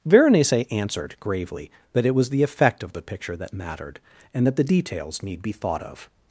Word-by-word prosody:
Veronese 155 - +7
answered 105 -2 -4
gravely 95 -4 -6 0.2
that 120 0 +2
it 130 +1 +3
was 130 -1 +3
the 140 +1 +2
effect 145 -3 +2
of - - -12
the - - -9
picture 85 - -9
that - - -11
mattered, 85 -5 -11 0.3
and 125 0 +2
that 135 - +1
the 150 - +3
details 145 - -2
need 95 -3 -9
be 110 - -5
thought 105 +1 -5
of. - - -16
125 Hz, 200 wpm, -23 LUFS, 100-145 Hz, 0.3 s, Veronese